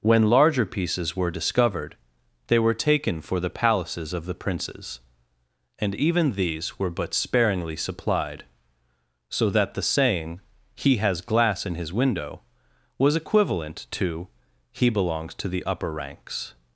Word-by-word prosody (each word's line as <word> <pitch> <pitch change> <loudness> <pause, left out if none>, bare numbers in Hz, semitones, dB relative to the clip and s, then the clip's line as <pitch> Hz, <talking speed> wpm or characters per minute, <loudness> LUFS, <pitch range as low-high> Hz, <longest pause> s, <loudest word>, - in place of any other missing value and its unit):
When 110 0 +5
larger 135 -1 +6
pieces 90 -6 -3
were 90 -2 0
discovered, 120 +4 0 0.5
they 120 - +5
were 115 0 +4
taken 145 - +1
for 90 +4 -2
the 90 0 -3
palaces 90 -8 0
of 85 -2 -4
the 90 - -4
princes, 85 -9 -6 0.8
and 100 -2 -1
even 160 - +2
these 85 -5 -3
were 95 -2 0
but 85 - -5
sparingly 95 -10 +1
supplied, - - -3 0.8
so - - +1
that - - +1
the - - -3
saying 90 - +1 0.3
"he 135 -3 +3
has 100 -5 0
glass 110 -2 +2
in 90 - -3
his 85 0 -6
window" 120 -4 -1 0.6
was 140 +3 +4
equivalent 155 - 0
to 85 0 -3 0.4
"he 125 - +3
belongs 85 -7 -2
to - - -5
the 90 0 -3
upper 90 -3 -3
ranks". 70 -4 -7
95 Hz, 145 wpm, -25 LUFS, 85-120 Hz, 0.8 s, larger